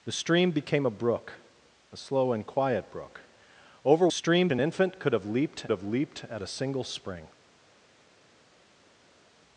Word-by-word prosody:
The - - -8
stream 175 +2 +3
became 150 -3 0
a - - 0
brook, 115 +3 -2 0.6
a - - -17
slow 130 -2 0
and 110 -2 -4
quiet 135 +3 -1
brook, - - -14 0.6
over 165 +4 +7
stream 170 +3 +3
an 125 -2 +1
infant 185 +6 +1
could 145 - -1
have 105 - 0
leaped 125 +10 -2
have 100 -2 -1
leaped 120 +9 -4
at 110 -4 -10
a - - -8
single 135 -2 -4
spring. 85 -7 -9
135 Hz, 145 wpm, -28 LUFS, 115-165 Hz, 0.6 s, over